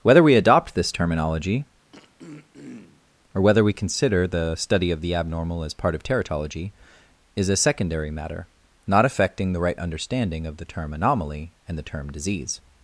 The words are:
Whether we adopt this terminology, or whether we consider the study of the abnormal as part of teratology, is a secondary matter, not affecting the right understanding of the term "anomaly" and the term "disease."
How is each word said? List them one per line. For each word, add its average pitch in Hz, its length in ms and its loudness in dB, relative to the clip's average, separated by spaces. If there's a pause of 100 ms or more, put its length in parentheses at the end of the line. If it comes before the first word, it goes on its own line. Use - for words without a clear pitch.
Whether 139 200 8
we 151 100 8
adopt 117 400 6
this - 180 -2
terminology, 82 760 -2 (1700)
or 98 60 0
whether 104 220 6
we 104 120 2
consider 95 520 0
the 82 280 -2
study 90 360 0
of 80 120 -4
the 85 120 -2
abnormal 82 480 -4
as 76 120 -8
part 85 200 -2
of 76 80 -8
teratology, 80 680 -4 (680)
is 98 140 0
a 95 60 2
secondary 80 540 -2
matter, 80 360 -10 (400)
not 101 180 6
affecting 95 480 0
the 87 80 -2
right 87 180 0
understanding 82 680 -6
of 78 100 -10
the 85 80 -14
term 76 300 -8
"anomaly" 82 580 -4 (160)
and 85 80 -6
the 76 60 -8
term 71 260 -10
"disease." 73 520 -6 (240)